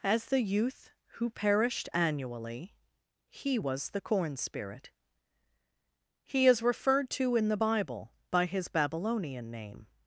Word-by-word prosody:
As 225 +3 +2
the 265 +1 +2
youth 220 +4 -1 0.2
who 235 +1 -1
perished 215 +2 +1
annually, 135 - -2 0.6
he 270 -4 -2
was 135 -8 -3
the 200 - -3
corn 175 -10 -1
spirit. - - -6 1.3
He 265 -1 +2
is 250 -3 +8
referred 265 +3 +2
to 255 -3 +1
in 215 -2 +3
the 215 - +1
Bible 200 - -1 0.2
by 180 0 +3
his 185 0 -3
Babylonian 160 - -2
name. 110 -3 -12
200 Hz, 130 wpm, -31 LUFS, 145-235 Hz, 1.3 s, is